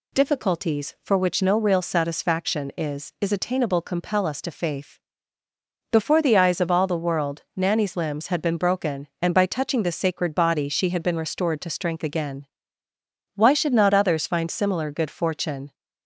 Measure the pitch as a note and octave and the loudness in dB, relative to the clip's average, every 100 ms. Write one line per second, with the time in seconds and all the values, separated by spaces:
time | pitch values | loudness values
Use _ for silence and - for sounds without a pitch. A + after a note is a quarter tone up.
0 | _ - C4+ C4+ G3+ E3+ F3 D3 C#3+ _ | _ 0 2 2 0 -2 -2 -4 -6 _
1 | - F#3+ F#3 - F#3 G#3+ G#3+ F#3 - F3 | -2 0 0 0 0 2 2 2 0 -2
2 | E3 D#3+ - E3 - D3+ C#3+ - D#3 C#3+ | -2 -2 -2 -2 -2 -6 -6 -4 -4 -4
3 | - _ F#3+ G3 - C4 A3+ F3 - F3 | -10 _ -2 -2 -2 -2 0 0 -2 -6
4 | - G#3+ F3+ C#3+ - - D#3+ C#3 - _ | -2 -2 -2 -4 -10 -4 -4 -4 -10 _
5 | _ _ _ _ _ _ _ _ _ A3 | _ _ _ _ _ _ _ _ _ 2
6 | - D#4 D4+ G#3 F#3 F3 F3 F3+ F#3 E3+ | 4 2 6 6 4 2 2 2 2 0
7 | E3+ D#3+ C#3+ C#3+ _ - F#3 A3 G3+ - | 0 0 -2 -6 _ -2 0 2 0 -2
8 | D#3+ D3 - F3 E3 E3 F3+ F#3 D#3 C#3 | -2 -4 -4 -2 0 0 0 0 -4 -6
9 | D3 _ F3+ F3+ F#3 - C4+ B3 F3+ - | -10 _ 2 2 2 0 -2 0 -2 0
10 | F#3 - F3 D#3 E3 D#3+ C#3+ - F3+ F3 | -2 0 -2 2 2 2 -2 -2 -2 0
11 | E3+ E3+ D#3+ - F3 D#3 E3+ - F3 D#3+ | -2 -2 -4 -2 -2 -2 -6 -4 -4 -2
12 | D#3 D#3+ D3 C#3 C#3+ _ _ _ _ _ | -4 -2 -4 -8 -12 _ _ _ _ _
13 | _ _ _ - A3+ D4 D4+ A#3+ G3+ G3 | _ _ _ 2 4 4 2 4 6 4
14 | G3 D#3+ - E3+ E3 - G3+ F3+ D#3 D3 | 4 0 0 -2 -2 -2 -2 0 -4 -4
15 | D#3 - E3 D#3 - C#3 C#3+ _ _ _ | -4 -2 -4 -2 -6 -6 -10 _ _ _